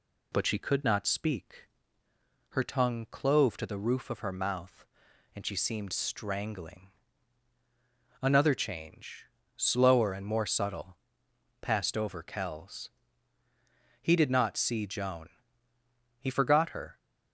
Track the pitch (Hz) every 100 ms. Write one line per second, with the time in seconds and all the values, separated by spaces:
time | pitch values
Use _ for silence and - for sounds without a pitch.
0 | _ _ _ 104 - 104 - 139 131 101
1 | - - 156 113 _ - - _ _ _
2 | _ _ _ _ _ - 127 131 123 117
3 | 113 - 135 151 131 - 101 101 107 127
4 | - 113 104 92 95 92 101 - - _
5 | _ _ _ - - 98 - 110 101 -
6 | - - 104 98 107 98 82 85 95 _
7 | _ _ _ _ _ _ _ _ _ _
8 | _ _ 135 139 151 135 - 85 80 -
9 | - - - _ _ - - 123 127 127
10 | 107 95 101 110 107 - 101 90 85 -
11 | _ _ _ _ _ _ - 107 - 110
12 | 107 95 - 107 92 78 85 - - _
13 | _ _ _ _ _ _ _ _ _ _
14 | - 170 139 127 110 - - 113 101 -
15 | 98 85 80 _ _ _ _ _ _ _
16 | _ _ 135 - 127 151 165 - 80 -
17 | _ _ _